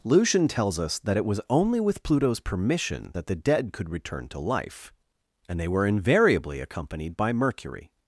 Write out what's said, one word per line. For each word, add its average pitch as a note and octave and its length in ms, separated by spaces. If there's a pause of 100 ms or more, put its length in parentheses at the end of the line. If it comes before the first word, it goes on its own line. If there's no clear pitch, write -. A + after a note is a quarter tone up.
Lucian F3 440
tells G2+ 320
us E2 180
that G2+ 180
it G#2 100
was G#2 220
only G#3 320
with G#3 220
Pluto's C3+ 380
permission F#2 720
that E2 160
the F#2+ 80
dead B2+ 380
could E2 160
return D#2 400
to - 100
life, - 540 (560)
and F2 100
they E2 80
were F#2+ 180
invariably G2+ 760
accompanied D#2+ 560
by A2 160
Mercury. A#2 580 (160)